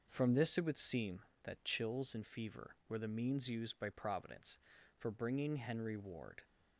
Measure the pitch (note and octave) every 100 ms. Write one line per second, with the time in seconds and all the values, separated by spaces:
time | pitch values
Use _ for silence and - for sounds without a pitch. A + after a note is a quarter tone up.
0 | _ - B2+ B2 D#3+ - E3 - - B2+
1 | G#2 F#2 - _ - F#2 - - A2+ B2
2 | C3 A2+ G#2 - A2 - - - _ A2+
3 | A2 A2 A#2+ C#3 B2 A2+ A2+ - G#2 -
4 | G#2+ F#2+ - - - - - - - _
5 | A#2 G#2 A#2 C3+ D3 D3+ A#2 A2+ A2+ G#2+
6 | G2 E2 A1 - - _ _